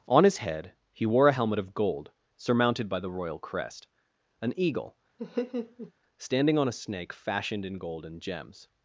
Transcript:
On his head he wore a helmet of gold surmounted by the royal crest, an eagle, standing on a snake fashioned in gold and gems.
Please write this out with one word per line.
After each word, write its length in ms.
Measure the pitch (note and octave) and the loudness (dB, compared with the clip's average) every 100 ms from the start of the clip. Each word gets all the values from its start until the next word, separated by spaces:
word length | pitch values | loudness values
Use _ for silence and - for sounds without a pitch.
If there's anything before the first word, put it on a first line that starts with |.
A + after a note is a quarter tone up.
| - | 6
On 160 | C3 | 6
his 140 | G3 G3 | 6 4
head 340 | G#2 D#2 - _ _ | -6 -6 -8 _ _
he 140 | - | -2
wore 220 | A2 A#2 C#3+ | 2 6 6
a 60 | |
helmet 280 | C3 A2 G#2 | 6 0 0
of 140 | F#2 | -4
gold 380 | - G#2 D2 D2+ _ _ _ | -2 -2 -2 -10 _ _ _
surmounted 500 | - A#2+ A#2+ A#2 G#2 | 0 4 4 2 -4
by 140 | F#2 | -4
the 100 | F#2 | -4
royal 260 | F#2 E2+ D#2 | -6 -6 -8
crest, 480 | - F2+ A#1 - - _ _ _ _ _ | -6 -6 -6 -12 -20 _ _ _ _ _
an 120 | A#2+ | -6
eagle, 400 | F3+ F3 A#2+ - _ _ _ A#3 - B3 B3 A#3 - G#3 _ _ _ | 0 -2 -2 -8 _ _ _ -8 -6 -4 -8 -10 -14 -18 _ _ _
standing 440 | - C3 D3 D3+ | -2 2 4 4
on 80 | C3 | 0
a 120 | - | -4
snake 320 | - F#2 F2 | -8 -8 -8
fashioned 540 | - - G2+ G#2 G#2+ F#2+ | -8 -4 -4 -2 -6 -6
in 140 | F#2+ | -8
gold 260 | F2 D#2+ D#2+ | -8 -8 -10
and 160 | E2 | -12
gems. 460 | F#2+ E2+ A#1 - - _ | -10 -10 -12 -20 -20 _